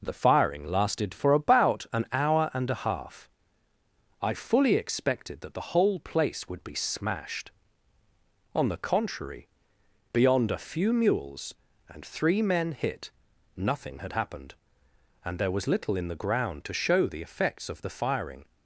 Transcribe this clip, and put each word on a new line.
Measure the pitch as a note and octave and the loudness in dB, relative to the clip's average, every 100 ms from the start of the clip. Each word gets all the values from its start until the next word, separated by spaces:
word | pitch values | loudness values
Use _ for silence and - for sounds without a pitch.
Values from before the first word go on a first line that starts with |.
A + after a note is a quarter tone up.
The | - | -6
firing | - B2+ D3 F#2 D2 | 2 6 6 4 -2
lasted | D2 F#2 G#2 - G2+ | -2 0 0 0 -4
for | - C#3+ | 0 4
about | D3 D3 B3+ E3 G#2+ - | 4 6 6 6 0 -2
an | A#2 - | -2 -2
hour | C3 D3 D#3 D#3+ | -2 2 2 0
and | B2+ B2+ | -2 -2
a | B2 | -2
half. | A2+ E2 C2 - - _ _ _ _ _ _ _ _ _ | -2 -4 -6 -16 -20 _ _ _ _ _ _ _ _ _
I | G#2 | -2
fully | - - B3+ C4+ | -2 2 4 6
expected | D3 - - - B2 - D2 | 2 0 -2 -2 -2 -6 -12
that | D#2+ | -10
the | - - | -10 0
whole | - G3 F#3 | 4 4 0
place | - D#3+ C#3 - - | -2 0 0 -2 -10
would | F2+ | -10
be | - | -8
smashed. | - - - G2+ F2 - - - _ _ _ _ _ _ _ _ _ _ | -6 -6 -4 -4 -4 -6 -10 -10 _ _ _ _ _ _ _ _ _ _
On | - B2+ | 0 0
the | F2 | -2
contrary, | - F#3+ A3+ - C#2 C2 - _ _ _ _ _ _ | 0 0 0 -6 -10 -12 -16 _ _ _ _ _ _
beyond | A#2+ B2+ C3 A2 | 4 6 6 2
a | F#2 | -2
few | - D#3+ G#3 | -4 -2 0
mules | A#3 A3+ G#2 C#2 C#2+ - - _ _ - | 2 2 2 -2 -12 -14 -16 _ _ -20
and | G#2 | -16
three | - - D#3+ G3+ | -14 -2 0 2
men | G#3+ F3 E3 | 2 0 -2
hit, | C#3 G2+ - - _ _ _ _ | -2 -4 -4 -16 _ _ _ _
nothing | - G2 C#3+ D2 C#2 | -4 -2 -2 -6 -12
had | E2+ | -6
happened, | A2+ G#2+ C#2+ C2+ - _ _ _ _ _ _ | -4 -4 -8 -14 -20 _ _ _ _ _ _
and | F2+ F2 | -8 -2
there | G2 | 0
was | F#2+ C3+ | 0 0
little | F3+ - | -2 0
in | F#2+ F2 | -2 -2
the | E2 | -4
ground | G2 A#2+ A2+ D2+ | -2 -2 -2 -6
to | - | -8
show | - - F#3 | -4 2 2
the | B2+ D#2 | 2 -4
effects | E2 - F#3+ - - | -10 -4 -4 -2 -12
of | D#2+ | -8
the | - | -10
firing. | - B2 C3+ D#2 C2+ C#2+ _ | -4 -2 -2 -4 -10 -20 _